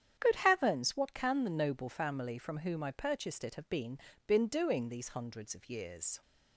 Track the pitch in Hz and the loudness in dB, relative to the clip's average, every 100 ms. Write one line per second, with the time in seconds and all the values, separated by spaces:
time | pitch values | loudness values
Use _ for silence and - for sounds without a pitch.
0 | _ _ 466 440 381 381 247 143 123 - | _ _ 2 6 6 6 4 2 -2 0
1 | 269 - 254 277 233 160 147 131 127 - | -2 0 0 2 2 2 2 0 -6 -2
2 | 151 139 123 120 - 151 175 165 143 - | -2 -2 -4 -6 -6 -4 -2 -2 -4 -4
3 | 285 285 185 - 117 - 156 165 117 135 | -4 -2 -4 -6 -6 -8 -4 -4 -4 -10
4 | - - - 214 233 302 339 160 117 120 | -14 -20 4 4 4 0 2 0 0 -6
5 | - 127 120 113 104 101 - 117 87 87 | -6 -6 -6 -8 -10 -12 -8 -8 -8 -8
6 | - - _ _ _ | -8 -10 _ _ _